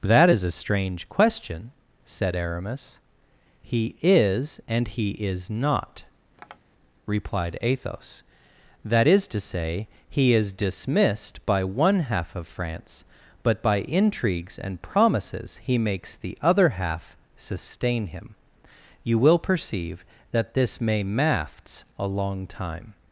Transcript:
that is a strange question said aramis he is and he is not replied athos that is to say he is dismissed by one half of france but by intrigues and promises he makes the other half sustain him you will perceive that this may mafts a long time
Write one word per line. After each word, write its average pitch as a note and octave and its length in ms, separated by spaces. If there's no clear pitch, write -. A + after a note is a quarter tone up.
that C3 280
is G#2 120
a F2 80
strange F#2+ 580
question B2+ 640
said F#2 300
aramis F2 640
he A2+ 400
is C3+ 680
and A#2 200
he G#2 240
is F#2 360
not B2+ 580
replied G2 560
athos - 600
that A2+ 240
is F#3+ 220
to G#2 120
say F2 460
he C3 240
is G#2 220
dismissed A#2+ 920
by G2 180
one D3+ 380
half G#2+ 340
of E2+ 140
france - 560
but A2+ 180
by G#2 200
intrigues A#2+ 800
and F#2+ 240
promises - 800
he B2+ 160
makes G#2+ 380
the - 260
other F3+ 280
half F2 480
sustain A#2 720
him E2+ 300
you A#2 160
will D#3 220
perceive E2+ 680
that A2+ 240
this B2+ 260
may A2 220
mafts G2+ 840
a G2 80
long G2 400
time F2+ 480